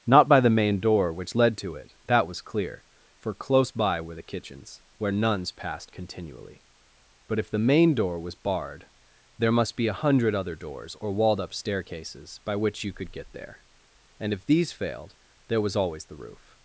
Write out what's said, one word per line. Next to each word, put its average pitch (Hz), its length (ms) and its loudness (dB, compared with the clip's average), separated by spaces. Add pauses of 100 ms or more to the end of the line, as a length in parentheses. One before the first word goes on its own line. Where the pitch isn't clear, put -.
Not 135 200 8
by 143 120 8
the 123 100 6
main 104 300 4
door 98 340 2
which 87 220 -8
led 113 220 4
to 85 180 -8
it, - 180 -16 (140)
that 117 200 4
was 87 140 -10
clear; - 440 -6 (340)
for 107 140 -6
close 131 400 2
by 98 260 0
were 82 160 -8
the 82 80 -12
kitchens, - 580 -12 (160)
where 101 140 0
nuns 101 400 0
passed - 400 -10
continually! 76 720 -14 (680)
But 110 120 -2
if 101 120 -6
the 107 160 2
main 156 280 6
door 92 220 0
was 87 180 -8
barred, 76 500 -4 (540)
there 113 120 2
must 117 240 2
be 113 140 0
a 98 100 -4
hundred 123 360 2
other 90 200 -4
doors 71 460 -12
or 107 100 -4
walled 104 300 2
up 87 120 -8
staircases, 85 920 -8
by 104 100 -4
which 104 300 -2
you 98 80 -6
could - 180 -10
get - 220 -12
there; - 320 -16 (560)
and 107 120 -2
if 98 120 -6
these 160 260 2
failed, 78 440 -8 (340)
there 113 100 2
was 104 160 0
always 87 300 0
the 87 100 -16
roof. 58 420 -16 (100)